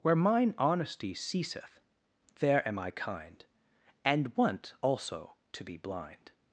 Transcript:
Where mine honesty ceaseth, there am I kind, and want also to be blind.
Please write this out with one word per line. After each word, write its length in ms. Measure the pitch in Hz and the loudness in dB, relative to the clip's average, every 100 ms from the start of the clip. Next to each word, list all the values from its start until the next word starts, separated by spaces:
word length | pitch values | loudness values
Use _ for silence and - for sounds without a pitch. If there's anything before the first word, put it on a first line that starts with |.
Where 140 | 160 | 4
mine 400 | 165 190 233 240 - | 4 6 4 2 2
honesty 560 | 143 175 151 - 101 | 2 2 -2 -4 -8
ceaseth, 680 | 87 - 185 160 - - - _ _ _ _ _ _ | -6 -4 -4 -4 -8 -14 -20 _ _ _ _ _ _
there 280 | 143 139 110 | 2 2 2
am 120 | 101 | -4
I 120 | 92 | -6
kind, 540 | - - 90 80 - - _ _ _ _ _ | -6 -6 -6 -12 -20 -20 _ _ _ _ _
and 340 | 135 147 127 165 | 0 2 2 2
want 380 | 214 95 - - | 2 0 -8 -2
also 540 | 131 135 - 82 - - _ | 0 0 -4 -10 -12 -20 _
to 120 | - | -14
be 120 | 92 85 | -12 -10
blind. 540 | 95 92 76 78 - _ _ | -8 -8 -10 -16 -20 _ _